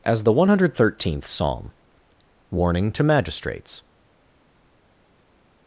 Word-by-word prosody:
As 115 -1 0
the 115 - +5
One 175 - +4
hundred 190 -5 +4
thirteenth 85 -8 -1
Psalm. - - -3 0.8
Warning 90 +3 0
to 150 - 0
magistrates. 150 -3 -1
110 Hz, 95 wpm, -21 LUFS, -, 0.8 s, the